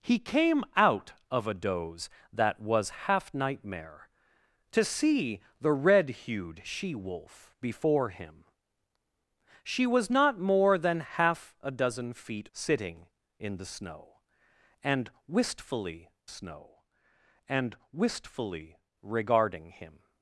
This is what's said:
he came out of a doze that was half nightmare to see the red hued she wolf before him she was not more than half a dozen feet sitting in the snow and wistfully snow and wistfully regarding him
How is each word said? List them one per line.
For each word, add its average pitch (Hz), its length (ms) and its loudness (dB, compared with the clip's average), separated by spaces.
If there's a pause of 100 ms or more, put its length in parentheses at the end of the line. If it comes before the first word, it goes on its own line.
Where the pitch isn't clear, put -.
he 240 180 2
came 311 440 2 (120)
out 175 380 4 (160)
of 120 180 0
a 110 60 -2
doze 85 560 -4 (240)
that 107 260 2
was 107 460 -2
half 196 280 0
nightmare 98 760 -6 (640)
to 226 120 4
see 202 580 0 (180)
the 151 140 2
red 160 360 6
hued 92 540 -6
she - 320 -6
wolf 92 680 -10
before 135 480 0
him 80 360 -16 (1200)
she - 220 0
was 240 240 2
not 269 300 4
more 196 380 4
than 170 240 0
half - 600 0
a 135 100 -6
dozen 123 420 -2
feet 107 380 -8
sitting 90 560 -4 (300)
in 101 200 -6
the 95 80 -8
snow - 540 -14 (600)
and 135 280 -2 (180)
wistfully 107 800 -4 (180)
snow - 560 -16 (640)
and 131 300 -2 (160)
wistfully 107 840 -4 (260)
regarding 104 680 0
him 78 280 -18 (220)